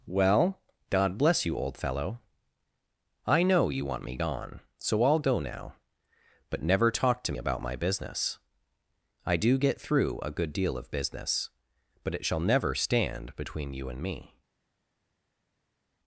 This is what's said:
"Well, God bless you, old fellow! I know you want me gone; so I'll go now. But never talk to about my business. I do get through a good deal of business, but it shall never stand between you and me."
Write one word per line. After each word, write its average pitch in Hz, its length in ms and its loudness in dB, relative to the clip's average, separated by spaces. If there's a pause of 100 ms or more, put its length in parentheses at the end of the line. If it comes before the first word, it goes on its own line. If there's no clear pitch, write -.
"Well, 98 540 2 (280)
God 95 280 2
bless 151 280 2
you, 80 100 0
old 65 220 -2
fellow! 73 440 -2 (1040)
I 160 180 4
know 180 260 4
you 69 160 -2
want 62 180 -4
me 62 140 -6
gone; 64 460 -4 (160)
so 110 260 0
I'll 147 160 4
go 131 220 0
now. 57 340 -8 (720)
But - 140 -4
never 98 260 4
talk 123 360 0
to - 120 -2
about 62 260 -2
my 62 120 -4
business. - 640 -4 (880)
I 90 100 2
do 113 220 4
get 135 220 0
through 87 420 0
a 73 80 -4
good 78 220 -2
deal 82 260 0
of - 140 -8
business, - 580 -4 (540)
but 80 100 -2
it - 100 -6
shall 80 160 0
never 90 340 2
stand 60 640 -2
between 71 380 -6
you 65 140 -6
and 64 120 -6
me." 82 360 -8 (1700)